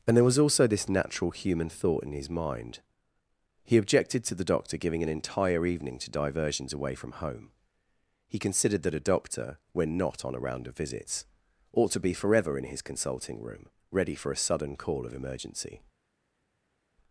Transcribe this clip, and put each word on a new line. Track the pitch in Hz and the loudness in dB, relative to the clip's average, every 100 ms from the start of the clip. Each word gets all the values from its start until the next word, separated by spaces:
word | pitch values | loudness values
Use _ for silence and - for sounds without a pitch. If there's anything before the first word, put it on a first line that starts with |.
| - | 10
And | 117 | 10
there | |
was | 123 127 | 10 8
also | 147 - 123 | 6 6 6
this | 104 - | 4 2
natural | 95 - - 87 | 2 2 -2 -2
human | - 98 82 82 | -2 0 0 0
thought | - 92 78 | 0 2 2
in | 71 | -2
his | 71 69 | -8 -6
mind: | 82 78 60 58 - _ _ _ _ _ _ _ _ | -4 -4 -6 -10 -16 _ _ _ _ _ _ _ _
he | - 117 | 4 4
objected | 101 139 - 127 | 6 2 4 -4
to | - | -4
the | 87 92 | -4 0
doctor | 82 - | 0 -2
giving | 78 85 82 | -4 -2 -2
an | 80 | -2
entire | 78 - - 92 87 | -4 -4 -2 0 2
evening | 87 87 71 64 | 0 -2 -6 -10
to | - | -6
diversions | 73 73 73 76 71 65 | -4 -2 -2 -4 -4 -8
away | 71 69 | -6 -6
from | 67 64 - | -6 -12 -8
home; | 78 57 53 _ _ _ _ _ _ _ _ | -8 -8 -16 _ _ _ _ _ _ _ _
he | 107 | -4
considered | 104 - 120 101 | -2 0 0 0
that | 87 | -2
a | 78 98 | -4 0
doctor, | 92 - - 58 - _ | 0 -2 -8 -8 -12 _
when | 87 80 85 | -4 -2 -2
not | 82 - | -2 -4
on | 64 | -8
a | 64 | -6
round | 64 64 | -6 -8
of | 62 | -10
visits, | 64 73 57 - - - _ _ _ _ | -10 -8 -8 -10 -10 -12 _ _ _ _
ought | - 110 | 0 2
to | 101 | 2
be | 90 | -2
forever | 87 101 110 82 69 | -2 2 2 2 -6
in | |
his | 65 67 | -6 -10
consulting | - 69 71 64 - 57 | -10 -6 -6 -6 -8 -12
room, | 57 50 - _ _ | -12 -14 -20 _ _
ready | 92 85 | -2 -2
for | 71 69 | -4 -6
a | 69 - | -4 -2
sudden | 85 73 71 | -2 -4 -6
call | - 71 | -6 -4
of | 60 | -6
emergency. | 67 65 64 - - - - _ _ _ _ _ _ _ _ _ _ _ _ _ | -10 -10 -10 -12 -12 -14 -16 _ _ _ _ _ _ _ _ _ _ _ _ _